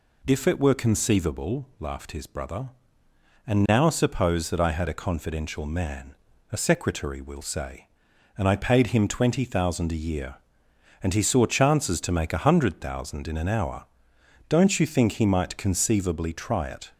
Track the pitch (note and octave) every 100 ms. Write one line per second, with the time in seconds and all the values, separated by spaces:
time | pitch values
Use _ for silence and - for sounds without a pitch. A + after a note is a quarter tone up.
0 | _ _ - C3 F3+ - C#3 B2+ A#2 G#2
1 | - G2+ E2 B1+ D2 C3+ C3 _ D2 C#2+
2 | - D#2 C2 C#2+ C2+ F#2+ C3 _ _ _
3 | _ _ _ _ - G2+ G2+ A2 D#3+ -
4 | D3+ - F2+ E2+ E2 E2+ E2+ D#2+ E2 D2+
5 | - D#2+ - D#2 D2+ - D2+ E2+ D#2+ C#2
6 | C2+ - _ _ _ - - E3 - -
7 | D2 C#2 C#2 C#2+ - - C2+ C#2 _ _
8 | _ _ _ - F#2+ G2 - B2+ B2 A#2+
9 | G2+ - B2 A#2 B2 F#2+ F2+ E2+ E2+ D#2+
10 | D#2+ D#2 C2 - _ _ _ _ _ _
11 | G2 G2+ G2 C3 A2 - C3+ D3+ - E2+
12 | - F2 D#2+ F#2 C#3 F3 A#2+ - C#2+ C2+
13 | B1 D2 D2+ D#2 F2 A2+ D2+ B1 - _
14 | _ _ _ _ _ D#3 G3 - F3 -
15 | A2+ - G#2+ F#2 E2+ - G2+ F2+ - G#2+
16 | F#2+ D#2+ E2 D#2+ - A2 C#2 B1 -